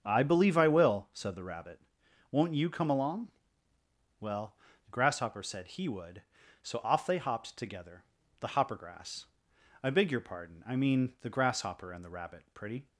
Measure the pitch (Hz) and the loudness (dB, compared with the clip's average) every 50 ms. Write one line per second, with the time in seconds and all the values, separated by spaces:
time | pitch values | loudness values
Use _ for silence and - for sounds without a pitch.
0 | _ 104 104 117 139 143 170 170 196 202 160 165 160 156 151 165 165 127 104 101 | _ 4 4 4 6 6 6 6 6 6 6 6 6 6 8 8 8 6 6 2
1 | - _ _ - - 104 90 92 90 92 85 85 85 87 85 _ _ _ _ _ | -4 _ _ -6 -6 -6 -6 -6 -8 -8 -8 -10 -10 -14 -16 _ _ _ _ _
2 | _ _ _ _ _ _ - 139 160 170 156 143 156 170 - - 170 151 139 135 | _ _ _ _ _ _ 2 2 2 2 2 0 0 -2 -2 -2 0 0 2 0
3 | 135 147 170 220 233 - _ _ _ _ _ _ _ _ _ _ _ _ _ _ | 0 -2 -4 -6 -10 -12 _ _ _ _ _ _ _ _ _ _ _ _ _ _
4 | _ _ _ _ 107 107 104 104 110 104 _ _ - - - _ _ - - 123 | _ _ _ _ -6 -4 -4 -4 -6 -8 _ _ -20 -20 -20 _ _ -10 0 2
5 | 127 147 143 - 131 113 - 104 95 - - 98 90 - - - 185 160 110 92 | 4 4 4 2 -4 -4 -4 -8 -10 -8 -10 -10 -12 -12 -10 -6 -6 -6 -6 -6
6 | 87 85 90 101 _ _ _ _ - - - _ _ - - 117 - 113 143 - | -10 -12 -16 -20 _ _ _ _ -20 -20 -20 _ _ -8 -8 -4 2 2 2 2
7 | - - 180 175 - 135 117 113 - - - - 123 101 101 92 87 87 87 90 | 4 0 -2 0 0 -2 -4 -4 -6 -12 -10 -10 -10 -8 -8 -12 -12 -14 -20 -20
8 | _ _ _ _ _ _ _ _ - 113 - 147 127 - 107 98 - 85 87 82 | _ _ _ _ _ _ _ _ -10 -2 2 2 2 2 -2 -10 -10 -14 -16 -14
9 | - - - - - _ _ _ _ _ _ _ _ _ - - - 131 139 185 | -14 -12 -14 -14 -14 _ _ _ _ _ _ _ _ _ -16 -6 -6 0 2 2
10 | 202 165 135 117 - - 95 87 87 82 85 80 - 117 127 131 135 135 135 131 | 2 2 0 -4 -4 -6 -12 -12 -12 -14 -16 -16 -10 -4 -2 0 2 4 4 2
11 | 127 123 - _ - 120 - 135 131 127 123 - - 98 90 - 98 90 90 90 | 2 0 -4 _ -12 -4 0 2 2 2 2 0 -4 -6 -6 -8 -12 -12 -12 -12
12 | 87 85 87 87 87 85 - 80 _ _ _ - 107 104 117 131 143 _ _ | -12 -12 -10 -10 -10 -12 -14 -18 _ _ _ -12 -10 -10 -10 -10 -12 _ _